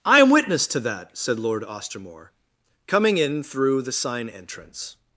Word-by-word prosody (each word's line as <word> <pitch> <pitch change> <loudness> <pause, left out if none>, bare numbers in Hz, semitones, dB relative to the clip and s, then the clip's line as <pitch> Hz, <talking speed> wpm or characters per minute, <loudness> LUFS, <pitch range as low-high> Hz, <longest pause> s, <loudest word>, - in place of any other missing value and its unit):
"I 280 - +8
am 270 -1 +8
witness 300 +1 +4
to - - -2
that," - - -8
said 125 -3 -2
Lord 110 -1 -4
Ostermore, 95 -6 -13 0.5
coming 205 0 +2
in 150 -1 -1
through 135 -1 -1
the 130 0 -9
sign 120 -2 -4
entrance. 95 -5 -14
130 Hz, 165 wpm, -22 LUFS, 110-160 Hz, 0.5 s, I